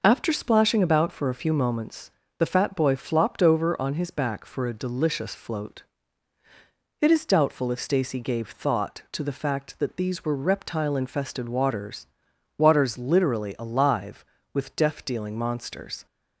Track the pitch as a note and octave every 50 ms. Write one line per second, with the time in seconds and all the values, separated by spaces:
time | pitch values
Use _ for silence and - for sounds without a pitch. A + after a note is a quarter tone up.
0 | - F#3+ A#3+ - - - D4+ - - - A3+ G#3+ A3 G#3+ - G#3+ F#3+ D3+ D#3+ D3+
1 | D#3+ - - - D3 C3 B2 - - D#3 D#3 D3 B2+ B2 A#2+ A#2 A2 A2 - -
2 | - - _ _ _ _ _ _ E3 - - F#3 G3 - - - D#3 C#3 C3+ -
3 | - - D#3+ D#3 F3+ A#3+ - - F#3 E3 D#3+ D#3 D#3+ E3 E3+ - C3+ C3+ C#3+ D#3+
4 | F3+ E3+ _ - C3 A#2+ G#2+ - - - - - B2+ A#2+ A#2 G#2+ - B2 A#2+ B2+
5 | D3+ D#3+ - - G#2+ F#2+ - - - - A2+ G#2 G#2 - _ - - _ _ _
6 | _ _ _ _ _ _ _ _ _ _ - - _ _ _ _ _ _ _ _
7 | - D#4 E4 D#4 - - G3 E3 C#3+ - - - C3 B2 B2 B2 - - C#3 C3+
8 | C3 - - B2+ A#2 - B2 A#2 A2 - - _ - D3 B2 G#2+ G2+ - _ -
9 | - _ - - C#3+ C#3+ C#3 - - D3 C#3 C#3 - - - _ D3 C3+ _ -
10 | F#3 F#3 F3+ - _ D#3 D3 C3+ C3+ F3 G3 G3 - - - D#3+ D#3 D3 C#3+ C3+
11 | C3 - - C#3+ C#3 - - - A#2+ A#2+ A#2 B2+ C3+ C#3 A#2+ G2+ G2+ G#2 - -
12 | - _ _ _ _ _ _ _ _ _ _ - D3+ D#3 D#3 D3 C#3 B2 - B2
13 | B2 C3 E3 F#3+ F#3 D3+ A#2+ G#2+ G#2+ G2+ G2 - A#2 A2+ A#2 B2+ C#3+ C#3+ B2 G2
14 | F#2+ G2+ - - _ _ _ _ _ _ _ C#3 C3+ - _ - D#3 D3+ - -
15 | - - B2 A2+ G#2+ G#2 G#2+ A2+ A#2 A#2+ A#2+ A#2 - - - - A#1+ A1 - -
16 | - _ _ _ _ _ _ _